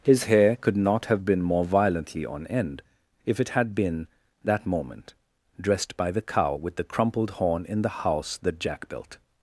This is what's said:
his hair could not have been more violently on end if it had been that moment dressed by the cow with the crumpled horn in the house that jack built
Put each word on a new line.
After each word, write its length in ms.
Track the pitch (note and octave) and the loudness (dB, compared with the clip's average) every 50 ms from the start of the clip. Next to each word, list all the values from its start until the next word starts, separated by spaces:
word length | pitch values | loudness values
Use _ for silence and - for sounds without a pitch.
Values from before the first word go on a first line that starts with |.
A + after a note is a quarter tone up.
| _ | _
his 200 | C#3 C3+ B2 - | 6 6 6 6
hair 320 | G#2+ A2 G#2+ G#2 G#2 A#2 | 4 6 8 8 6 4
could 200 | - - A#2 G2 | 2 0 0 0
not 300 | G2+ G2 G2 G#2 A2+ - | 2 2 2 2 0 2
have 200 | - A2+ G2 F#2+ | 0 0 0 2
been 180 | G2+ G2 F2+ F2+ | 0 0 2 2
more 200 | F2 F2 F2 F2 | 0 0 0 0
violently 640 | F2 F#2+ G2 G#2 G2+ F2 E2 D2+ - - D#2+ D2 | 2 2 4 4 4 0 -2 -6 -6 -8 -8 -8
on 220 | A#1+ C#2 D2 D#2+ | -8 -8 -10 -10
end 340 | - A#2 B2+ G#2 D2+ C#2 C2+ _ _ _ _ _ _ _ _ _ | -6 -4 -4 -4 -4 -8 -12 _ _ _ _ _ _ _ _ _
if 160 | - A2+ - | -4 -2 -2
it 100 | B2+ - | -2 0
had 260 | - B2+ A#2+ A2+ G2+ | 0 -2 -2 0 0
been 320 | G#2+ G2+ F2+ E2 D#2+ E2 _ _ _ _ _ _ _ - | 0 0 0 -2 -4 -8 _ _ _ _ _ _ _ 0
that 220 | G#2 G#2 G#2 - | 0 0 0 0
moment 480 | F#2+ F2+ E2 C#2 B1 G#1+ G#1 - - _ _ _ _ _ _ _ _ _ - | -2 -2 -2 -4 -6 -12 -16 -18 -20 _ _ _ _ _ _ _ _ _ -6
dressed 360 | F2+ G2+ G2+ F#2 - - - | 0 0 0 0 -2 -10 -6
by 140 | - F2+ F2+ | -4 -4 -2
the 140 | F2+ A2 - | -2 -4 -6
cow 320 | - - - E2 C#2+ | -2 0 0 0 0
with 240 | C#2+ D2 D#2+ E2+ - | -2 -4 -6 -6 -6
the 80 | - E2+ | -6 -8
crumpled 460 | _ - - A2+ A2+ - A2+ A2 G#2+ | _ -2 0 0 0 0 -2 -4 -4
horn 340 | - - F#2+ F2 E2 F2 F2 | -2 -2 0 0 0 -2 -4
in 160 | E2 G#2 G#2+ | -4 -4 -2
the 260 | G#2+ G#2+ - - - | -2 -2 -4 -2 -2
house 300 | F2+ D#2 D2+ D#2+ - - | -2 -2 -2 -4 -8 -12
that 220 | - - F#2 E2 D#2+ | -4 -4 -4 -4 -2
jack 280 | - D#2+ D2 - - | -6 -6 -6 -6 -10
built 300 | _ - A#1 - _ - _ _ _ _ _ | _ -12 -12 -12 _ -20 _ _ _ _ _